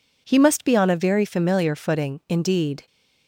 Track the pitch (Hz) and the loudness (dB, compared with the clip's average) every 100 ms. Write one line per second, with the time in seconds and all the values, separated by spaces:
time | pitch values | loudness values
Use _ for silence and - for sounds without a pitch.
0 | _ _ - 262 294 - - 226 190 175 | _ _ 0 4 4 2 0 2 2 0
1 | 185 208 208 180 170 190 165 151 - 156 | 0 0 -2 -2 0 0 -2 -4 -4 -4
2 | 143 139 _ 170 170 185 151 139 _ _ | -4 -10 _ -4 0 -2 -2 -6 _ _
3 | _ _ | _ _